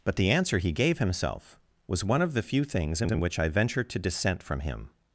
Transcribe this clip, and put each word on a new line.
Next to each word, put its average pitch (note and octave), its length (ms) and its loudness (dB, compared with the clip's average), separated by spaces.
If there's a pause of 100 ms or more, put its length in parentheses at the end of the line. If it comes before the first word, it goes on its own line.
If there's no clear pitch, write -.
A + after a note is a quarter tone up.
But - 120 0
the A2 160 4
answer D#3+ 260 2
he F2 140 2
gave D3 280 0
himself E2+ 600 -2 (280)
was G2 160 -2
one A#2 180 2
of F3 120 0
the A#2 80 0
few C3+ 220 0
things E2 380 -2
in E2+ 100 0
in E2 100 0
which F2 180 0
I D#2+ 100 2
venture A2+ 340 0
to - 160 -6
dissent F#2 440 -2
from C#2 180 -6
him. A#1+ 300 -6 (240)